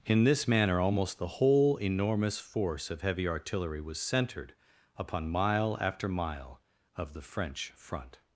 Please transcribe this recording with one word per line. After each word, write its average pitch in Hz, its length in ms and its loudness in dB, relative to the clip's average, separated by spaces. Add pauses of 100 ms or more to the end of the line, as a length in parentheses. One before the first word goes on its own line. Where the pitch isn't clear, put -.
In 110 200 4
this 139 240 4
manner 107 320 4
almost 98 400 0
the 90 220 -4
whole 139 360 6
enormous 104 640 0
force 85 500 -4
of 80 120 -6
heavy 92 260 0
artillery 82 540 -4
was 80 180 -10
centered 123 540 -4 (440)
upon 85 320 -4
mile 104 500 2
after 95 280 -2
mile 78 520 -4 (360)
of 76 180 -8
the 76 80 -10
French 73 540 -8
front. - 460 -12 (140)